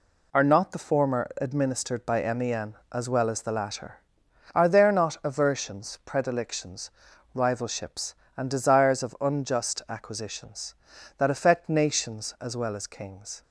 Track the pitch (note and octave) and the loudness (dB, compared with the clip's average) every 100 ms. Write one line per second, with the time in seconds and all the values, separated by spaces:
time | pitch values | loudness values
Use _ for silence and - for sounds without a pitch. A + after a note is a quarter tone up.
0 | _ _ _ C#3 C#3+ D#3 F#3+ - - D3 | _ _ _ 4 6 6 4 -8 0 2
1 | C#3 B2+ - - C#3 C#3+ C3+ B2+ - A#2+ | 2 0 -2 -4 -4 0 0 -2 -4 -6
2 | - A#2 F2+ A#2+ B2 A2+ G#2+ A2 _ B2 | 0 0 0 -2 -2 -2 -4 -12 _ -8
3 | A#2+ B2 A2+ G#2+ - A2 G#2 - - - | -2 0 0 -2 -4 -4 -4 -8 -14 -18
4 | _ _ _ _ - - F3 G3 G#3 G3 | _ _ _ _ -6 2 4 6 6 4
5 | E3 - D3+ C3+ C#3+ C3+ - G2 G#2+ - | 0 -2 -6 2 2 2 -6 -10 -14 -16
6 | - C#3 C3 B2 A2 - F#2 F#2 - _ | -4 -4 -2 -4 -6 -10 -12 -14 -16 _
7 | - - _ B2+ B2 B2 A#2 - - - | -20 -20 _ -2 0 0 -4 -6 -8 -10
8 | - - _ - C3 C3+ C#3+ C3+ C3+ C3 | -10 -12 _ -8 -4 0 4 6 6 2
9 | B2 - C#3 D3 C3 B2 - - - A2+ | -4 -4 -2 -2 -2 -4 -2 -8 -8 -12
10 | - A2 G#2+ - A2+ G#2+ - _ _ - | -10 -10 -10 -12 -14 -14 -14 _ _ -20
11 | - _ C#3 C#3 F3 E3+ - D#3 D3+ - | -20 _ 0 4 4 4 2 0 2 0
12 | - A2 - - B2 A#2+ A#2 G#2 - - | -6 -10 -12 -10 -10 -6 -6 -6 -10 -12
13 | G2 F#2+ G#2 - _ | -14 -14 -16 -16 _